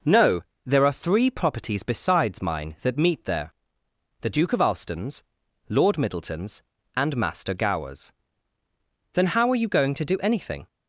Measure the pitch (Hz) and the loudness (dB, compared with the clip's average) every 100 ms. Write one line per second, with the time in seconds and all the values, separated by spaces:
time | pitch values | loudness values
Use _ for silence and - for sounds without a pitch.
0 | 139 214 156 90 - _ 127 135 143 139 | 6 6 6 2 -4 _ 0 4 4 2
1 | 170 214 254 - 165 113 - 101 - 117 | 0 2 2 0 -2 -2 -4 -4 -2 0
2 | - 180 117 - 90 78 76 - 127 131 | 2 2 2 -2 -4 -4 -6 -4 -2 2
3 | 175 160 - 82 76 _ _ _ _ _ | 0 0 -4 -4 -4 _ _ _ _ _
4 | _ _ 113 143 180 214 135 92 - 82 | _ _ -4 0 0 2 0 0 -6 -6
5 | 113 - _ _ _ _ _ 110 185 156 | -6 -10 _ _ _ _ _ 2 2 2
6 | 113 87 - 80 101 - _ _ _ - | -2 -4 -6 -8 -8 -10 _ _ _ -4
7 | 143 131 90 - - 92 107 90 67 71 | -2 -2 -2 -4 -6 -2 -2 -2 -6 -12
8 | - _ _ _ _ _ _ _ _ _ | -16 _ _ _ _ _ _ _ _ _
9 | _ - 185 233 247 254 220 165 135 139 | _ 0 0 2 0 0 0 0 0 -2
10 | 147 190 208 226 - 71 - _ | -2 0 0 -2 -4 -10 -12 _